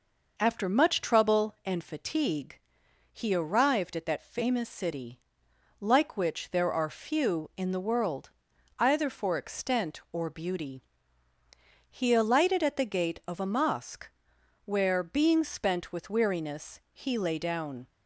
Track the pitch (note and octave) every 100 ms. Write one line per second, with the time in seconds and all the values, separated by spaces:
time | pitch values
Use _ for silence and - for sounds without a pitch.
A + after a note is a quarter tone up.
0 | _ _ _ _ A3 - F#3 G#3+ E4 -
1 | - A3+ G#3+ G#3+ G#3+ _ - F3 - D3+
2 | - - B3 D3+ C3+ - _ _ _ _
3 | _ - A3+ F#3 D#3 G#3 C#4 A#3+ F3 E3
4 | - D3+ - - A#3 B3 A#3 - F3+ C#3+
5 | A#2+ B2+ _ _ _ _ _ _ G3+ C4
6 | D4+ - E3+ - - F3+ F3 D#3+ D#3 -
7 | - D#4 B3+ E3 D#3 - F#3 F#3 G3 A#3+
8 | G3+ C#3 - _ _ _ _ - B3+ D4
9 | D4 - G3 D#3+ - - - B3 E3 -
10 | _ E3+ E3 D3+ E3+ F#3 C#3+ C3 _ _
11 | _ _ _ _ _ - _ _ _ -
12 | B3 A#3 A3 B3+ F4+ F#4 D4+ C#4+ A#3+ F#3
13 | E3+ E3 - F3 F#3+ A3+ D4+ B2+ - -
14 | - _ _ _ _ _ - G3+ F#3+ F#3
15 | F3 D4 D#4+ D#4+ D4+ - G3+ F3+ - F3
16 | - A3+ G#3+ F3 D3+ D3 - - _ -
17 | - A#3+ F3+ D#3+ E3+ E3+ D3+ B2+ C3 _